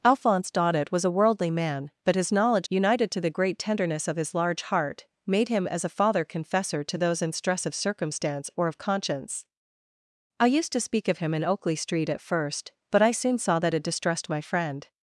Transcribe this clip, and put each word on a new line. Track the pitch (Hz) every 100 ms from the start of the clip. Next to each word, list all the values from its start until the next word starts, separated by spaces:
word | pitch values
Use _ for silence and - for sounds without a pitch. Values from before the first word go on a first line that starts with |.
Alphonse | 240 269 233 190 -
Daudet | 190 170 165 147
was | 180
a | 185
worldly | 180 214 214 170
man, | 165 165 139 143 _
but | -
his | 180 180
knowledge | 196 233 214 -
united | 190 190 240 220
to | 190
the | 165
great | 156 185 -
tenderness | - 214 175 156 -
of |
his | 156 156
large | 175 175 170
heart, | - 185 143 - - _ -
made | 190 240
him | 220 180
as | 170
a | 175
father | - 208 185
confessor | 156 165 156 185 190 151
to | 147 165
those | 175 165
in | 160
stress | - - 180 160
of |
circumstance | - 196 208 156 - 156 143 - -
or | 170
of | -
conscience. | - 196 - 139 - - - _ _ _ _ _ _ _ _ _
I | 240
used | 285 330
to | 247
speak | - 220 -
of | 175
him | 156
in | 160
Oakley | 160 202 175
Street | 156 - 170 156
at | 147
first, | - 170 147 - - _ _
but | 202
I | 220
soon | 233 254 247
saw | - 165
that | 170
it | 160
distressed | 170 - 175 165 -
my | 151
friend. | - 180 160 139 - _